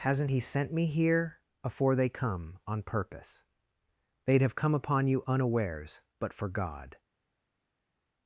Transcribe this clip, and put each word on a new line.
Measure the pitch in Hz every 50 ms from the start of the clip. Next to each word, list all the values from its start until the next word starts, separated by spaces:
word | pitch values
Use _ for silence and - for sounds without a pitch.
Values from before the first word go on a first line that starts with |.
Hasn't | - 135 139 135 147 139
He | 135 127
sent | - - - 139 143 135
me | 160 165 170
here, | 160 143 165 165 165 165 165 170 165 - _ _ _ _ _
afore | - 127 - - 135 135 135
they | 127 131
come, | 127 - - 135 117 95 87 82 80 87 - _
on | - 107 110 -
purpose? | - - 107 90 _ 80 - - - - - _ _ _ _ _ _ _ _ _ _ _ _ _ _ _ _ _
They'd | - 135 131
have | 135 117 -
come | - - 151 151
upon | 139 - - 143 135 135
you | 135 131 131 -
unawares, | - 131 131 131 120 113 117 107 90 80 76 76 78 - - _ _ _ _
but | 113 98 -
for | - 107 98
God.' | 92 104 95 82 73 71 69 - - _ _ _ _ _ _ _ _ _ _ _ _ _ _ _ _ _ _ _ _ _ _ _ _ _ _